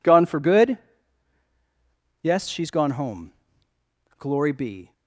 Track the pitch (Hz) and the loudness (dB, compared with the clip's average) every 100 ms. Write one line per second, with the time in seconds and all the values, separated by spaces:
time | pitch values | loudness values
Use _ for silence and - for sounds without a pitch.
0 | 180 170 170 156 156 202 240 240 _ _ | 6 6 6 -2 2 4 2 0 _ _
1 | _ _ _ _ _ _ _ _ _ _ | _ _ _ _ _ _ _ _ _ _
2 | _ _ 160 185 - - 165 160 147 131 | _ _ -2 -2 -4 -8 -4 -2 -2 -4
3 | 135 95 85 _ _ _ _ _ _ _ | -8 -10 -16 _ _ _ _ _ _ _
4 | _ _ 139 139 147 139 123 95 87 _ | _ _ -6 -2 -2 -4 -8 -10 -20 _